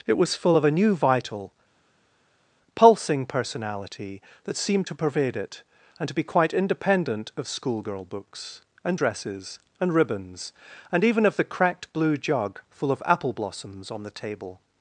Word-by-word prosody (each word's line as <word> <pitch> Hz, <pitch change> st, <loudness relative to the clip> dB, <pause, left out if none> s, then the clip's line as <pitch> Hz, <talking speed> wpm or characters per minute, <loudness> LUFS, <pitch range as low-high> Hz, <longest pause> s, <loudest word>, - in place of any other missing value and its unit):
It -, -, +3 dB
was 180 Hz, -, +3 dB
full 170 Hz, -3 st, +4 dB
of 155 Hz, -1 st, +5 dB
a 150 Hz, -, +6 dB
new 200 Hz, +6 st, +4 dB
vital, 125 Hz, -, 0 dB, 1.2 s
pulsing 190 Hz, -, +7 dB
personality 105 Hz, -6 st, -6 dB, 0.3 s
that -, -, -5 dB
seemed 200 Hz, -3 st, 0 dB
to 170 Hz, -, -9 dB
pervade 150 Hz, -5 st, -1 dB
it -, -, -9 dB, 0.4 s
and 155 Hz, -, -4 dB
to 155 Hz, -, -8 dB
be 160 Hz, -, -1 dB
quite 165 Hz, 0 st, +2 dB
independent 185 Hz, -, 0 dB
of 150 Hz, -, -7 dB
schoolgirl 105 Hz, -6 st, -5 dB
books 100 Hz, +2 st, -12 dB, 0.2 s
and 175 Hz, +1 st, -1 dB
dresses 95 Hz, -, -4 dB, 0.2 s
and 180 Hz, -2 st, +1 dB
ribbons, 95 Hz, -, -1 dB, 0.4 s
and 175 Hz, -, +1 dB
even 225 Hz, -1 st, +4 dB
of 200 Hz, -, +4 dB
the -, -, +2 dB
cracked 180 Hz, -1 st, -1 dB
blue 155 Hz, -2 st, +1 dB
jug 100 Hz, -7 st, -3 dB
full 145 Hz, -2 st, -3 dB
of 135 Hz, -, -2 dB
apple 170 Hz, -8 st, +2 dB
blossoms 95 Hz, -2 st, -9 dB
on 110 Hz, -2 st, -9 dB
the 105 Hz, -, -11 dB
table. 100 Hz, -3 st, -11 dB
140 Hz, 160 wpm, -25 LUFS, 105-175 Hz, 1.2 s, pulsing